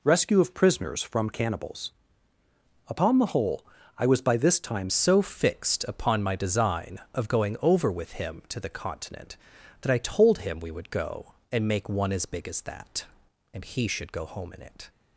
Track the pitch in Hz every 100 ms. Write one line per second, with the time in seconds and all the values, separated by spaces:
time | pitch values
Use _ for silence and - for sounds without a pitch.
0 | 143 170 - 202 170 - 185 - 82 69
1 | - 113 107 - 113 92 - - - _
2 | _ _ _ _ _ _ _ _ - 120
3 | 190 262 240 139 101 73 - - - -
4 | 123 127 - 120 151 - - 107 95 -
5 | - 190 190 - 117 - - - - -
6 | 120 110 101 95 95 101 110 85 - 98
7 | - - 110 117 104 113 156 180 135 87
8 | 80 - 82 82 _ - 85 - 92 76
9 | - - - - - - - - - 127
10 | - - 226 214 95 80 82 80 - -
11 | 80 - - _ _ 120 107 104 - 101
12 | 98 98 - 87 78 - - 71 - -
13 | - _ _ _ _ 101 - - 110 -
14 | 85 85 80 101 87 - - - - _
15 | _